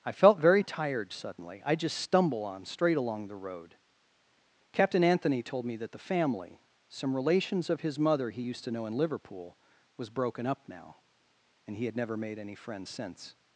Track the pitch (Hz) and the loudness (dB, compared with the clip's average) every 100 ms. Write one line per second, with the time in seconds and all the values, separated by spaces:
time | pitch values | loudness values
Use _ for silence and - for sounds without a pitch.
0 | 123 - 190 190 160 196 196 - 151 127 | -8 8 8 10 6 6 2 -4 -2 -4
1 | 98 - 107 95 85 98 143 160 - - | -6 -10 -12 -12 -12 -8 -4 -2 -2 -4
2 | - 185 175 117 104 95 95 - 170 156 | 2 4 4 0 -4 -8 -12 0 2 2
3 | 120 107 101 101 95 90 85 - _ _ | 0 -4 -8 -10 -10 -10 -14 -20 _ _
4 | _ _ _ _ _ _ _ - 190 190 | _ _ _ _ _ _ _ 2 4 6
5 | 175 180 156 131 - 131 120 110 113 104 | 4 4 2 0 -2 -6 -6 -6 -10 -12
6 | - 185 156 104 87 - _ _ _ - | -4 0 0 -2 -8 -16 _ _ _ -6
7 | 135 131 139 185 - 190 165 160 160 139 | -4 0 2 2 2 -2 0 -2 -2 2
8 | 151 147 120 107 123 120 123 117 110 113 | 2 2 0 -4 -8 -6 -6 -6 -4 -2
9 | 160 131 - 95 87 _ _ _ _ - | -2 -2 -8 -14 -14 _ _ _ _ -12
10 | 113 120 123 117 120 139 - 90 80 - | -8 -4 -4 -2 -4 -4 -8 -18 -18 -20
11 | _ _ _ _ _ _ - 104 120 110 | _ _ _ _ _ _ -12 -6 -4 -4
12 | 113 110 110 107 101 101 - 101 90 - | -4 -4 -6 -8 -12 -12 -12 -12 -10 -10
13 | 101 - - - _ | -10 -12 -18 -20 _